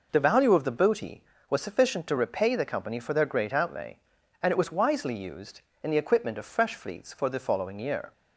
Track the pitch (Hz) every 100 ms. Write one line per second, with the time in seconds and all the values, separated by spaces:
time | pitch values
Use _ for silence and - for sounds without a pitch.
0 | _ 151 139 226 269 180 131 120 196 208
1 | 90 - _ _ _ 139 - 226 254 185
2 | 160 139 113 - 226 240 143 107 107 117
3 | - 147 143 131 104 139 170 - 57 -
4 | _ _ _ _ 170 175 165 165 247 302
5 | 131 110 95 76 104 - _ _ 151 151
6 | 147 233 120 104 101 - 226 - - 85
7 | - - 135 127 - 98 92 101 127 113
8 | - _ _